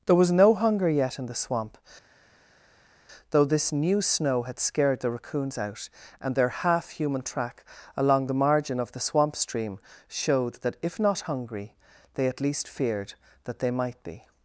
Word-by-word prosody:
There 180 - +7
was 180 0 +6
no 195 +5 +8
hunger 210 -5 +2
yet 140 -4 0
in 130 - -6
the 120 - -10
swamp, 110 -3 -3 1.5
though 145 -2 +6
this 150 +1 +2
new 170 +8 +1
snow 140 -9 +2
had 125 0 -10
scared 140 -3 +2
the 125 - -1
raccoons 135 +3 -5
out, 105 -2 -6 0.3
and 130 -1 -3
their 125 -2 +3
half 170 +4 0
human 145 -4 -3
track 125 -2 -6 0.3
along 135 -1 +3
the 135 - -2
margin 140 -1 +2
of 120 -3 -4
the 125 - -10
swamp 150 +4 +2
stream 110 -5 -3 0.3
showed 130 -5 0
that, 125 - -3
if 170 +4 -5
not 205 -4 +2
hungry, 120 - -7 0.4
they 130 - +1
at 130 +1 -5
least 145 +1 -1
feared 110 -7 -4 0.3
that - - -9
they 125 -1 0
might 125 0 -4
be. - - -13
135 Hz, 175 wpm, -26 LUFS, 125-150 Hz, 1.5 s, no